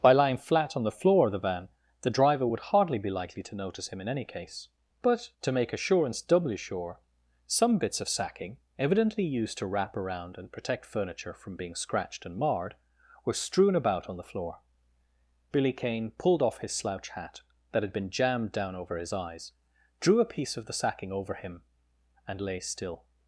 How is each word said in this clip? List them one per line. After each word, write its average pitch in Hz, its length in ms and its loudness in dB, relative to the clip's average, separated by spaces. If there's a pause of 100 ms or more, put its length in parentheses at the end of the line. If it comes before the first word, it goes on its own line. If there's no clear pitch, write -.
By 131 120 10
lying 135 240 6
flat 156 380 2
on 127 80 0
the 107 140 0
floor 185 300 6
of 101 40 2
the 98 80 -4
van 90 300 -2 (320)
the 131 80 2
driver 135 380 4
would 113 260 -2
hardly 175 280 6
be 98 100 -2
likely 92 340 -4
to - 120 -12
notice 98 340 -6
him 95 100 -10
in 95 80 -6
any 131 160 -2
case; - 460 -12 (340)
but, 240 280 0 (100)
to 135 100 0
make 127 220 0
assurance 147 480 2
doubly 165 340 2
sure, 90 460 -8 (440)
some 233 320 4
bits 117 220 0
of 104 80 -6
sacking, 90 520 -6 (180)
evidently 196 480 2
used 123 320 -2
to 104 100 -4
wrap 98 300 -2
around 92 400 -6
and 92 160 -14
protect - 320 -6
furniture 90 480 -6
from 95 240 -12
being 87 180 -8
scratched - 500 -4
and 87 120 -10
marred, 107 400 -2 (480)
were 117 80 0
strewn 190 420 2
about 107 340 0
on 92 60 -8
the 87 80 -10
floor. - 380 -8 (880)
Billy 135 220 2
Kane 113 380 -4
pulled 175 300 2
off 120 180 2
his 107 140 -8
slouch 98 360 -6
hat, - 320 -12 (320)
that 107 100 2
had 101 100 -6
been 98 160 -2
jammed 123 440 0
down 95 240 -2
over 87 200 -6
his 85 160 -6
eyes, 85 380 -8 (480)
drew 214 220 6
a 220 40 4
piece - 300 -6
of 110 100 -8
the - 80 -10
sacking 104 380 -4
over 98 240 -4
him, 90 280 -12 (640)
and 98 140 -8
lay 95 220 -4
still. - 440 -8 (220)